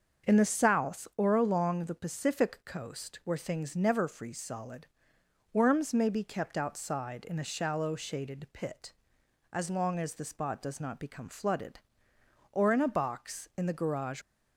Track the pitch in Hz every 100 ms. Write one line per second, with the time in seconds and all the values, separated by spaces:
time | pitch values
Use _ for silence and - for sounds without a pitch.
0 | _ _ - 208 208 - 226 185 135 -
1 | - - 202 220 226 185 175 175 170 170
2 | 175 - 277 277 254 - - 170 117 -
3 | - - - 165 - 165 147 175 202 233
4 | 165 - 117 - - 113 117 123 - _
5 | _ _ _ _ _ 214 233 294 311 233
6 | 226 214 208 - 160 160 143 - - 139
7 | 123 123 - 160 147 - 160 156 156 156
8 | - 143 139 139 151 - - - - _
9 | _ _ _ _ _ - 175 185 180 175
10 | 160 - 147 - 151 117 139 - 143 117
11 | 143 - 123 - 208 175 - - _ _
12 | _ _ _ _ _ 190 202 233 294 185
13 | 131 120 - - - - 180 165 160 139
14 | 131 135 - _ _